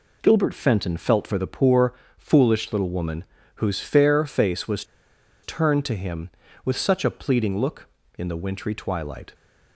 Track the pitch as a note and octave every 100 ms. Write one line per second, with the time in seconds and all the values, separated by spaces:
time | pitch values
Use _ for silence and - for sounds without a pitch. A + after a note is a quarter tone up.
0 | _ _ - A3 F#3+ - C#3+ G#2+ F#2 E2+
1 | - A2 - G2 F2+ - C3 B2+ B2 -
2 | _ _ - D3+ A#2+ A2 - G#2 F#2 F2+
3 | E2 D#2+ - _ _ - G#2+ G2 - C#3+
4 | D3 D3 D3+ - G2+ F2+ - G#2 - _
5 | _ _ _ _ - - D#3+ C#3+ C#3 G2+
6 | F#2 E2 F2 _ _ - - B2+ - -
7 | B2 - - B2 G#2+ G2 C3+ - - _
8 | _ - F2 E2 F#2+ G2 G2+ G#2+ - F2+
9 | D2 B1+ - _ _ _ _